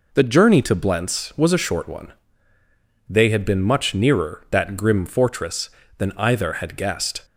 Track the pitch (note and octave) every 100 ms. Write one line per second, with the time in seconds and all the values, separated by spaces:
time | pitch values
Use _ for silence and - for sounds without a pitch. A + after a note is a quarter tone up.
0 | _ - B2+ C3+ A3+ F3+ - F#2+ G2 E2+
1 | F#2 - - - D#3+ F3+ - E2+ - -
2 | - - _ _ _ _ _ _ _ _
3 | - G2 A2 G#2+ G2 F#2+ G2 C#3 - F#2+
4 | B2+ A#2 D#2+ F2 _ G2 F#2 F#2+ G#2+ G2+
5 | F2 - B2+ - E2+ - - _ _ -
6 | G2 G2 A2 B2 E2+ D#2+ F2 - G2 -
7 | - - _